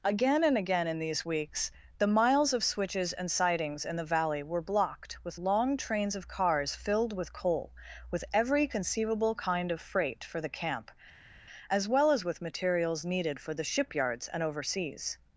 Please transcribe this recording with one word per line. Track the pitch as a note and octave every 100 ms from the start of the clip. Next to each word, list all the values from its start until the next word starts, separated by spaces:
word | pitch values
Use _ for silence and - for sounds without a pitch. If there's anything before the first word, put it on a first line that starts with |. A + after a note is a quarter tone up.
Again | G3+ G#3 B3+ D4+
and | D#4+ B3
again | F3+ F3+ E3+
in | D#3+
these | D#3+ D#3
weeks, | E3 D#3+ D3+ - - - - -
the | G#3
miles | G#3+ A#3 C#4 D4
of | A#3+
switches | - - F#3+ G3 F3+
and | - F3+
sidings | - F3+ E3+ D3+ D3
in | - E3+
the | D#3
valley | E3 D#3+ D3
were | C#3+ E3+
blocked | E3 G#3 F3 D3 - -
with | E3+ E3+
long | F3+ G#3 B3+
trains | C#4 - G#3+ G3+
of | G3
cars | F3+ - F#3 D3+ C#3+
filled | - - G#3 A#3
with | G3 E3+
coal, | - F3+ D#3+ - - - - -
with | F3 -
every | G#3+ A#3+ C#4+ D4
conceivable | G#3+ F3+ - A3 A3 A3
kind | A3 - F3+ F3
of | E3
freight | - G3 D3 A2+
for | - E3
the | D#3
camp, | - E3 B2+ - - - - - - - - -
as | G3+ G3
well | C4 D4+
as | C#4
with | F3 E3
materials | E3+ - F#3 F3 E3 E3
needed | E3+ F#3 D#3+ C#3+
for | -
the | D#3
shipyards | D3+ - C#4 D3+ B2+ A#2+ -
and | E3
overseas. | D#3+ D3 C3+ G3 D#3+ D3+ - - _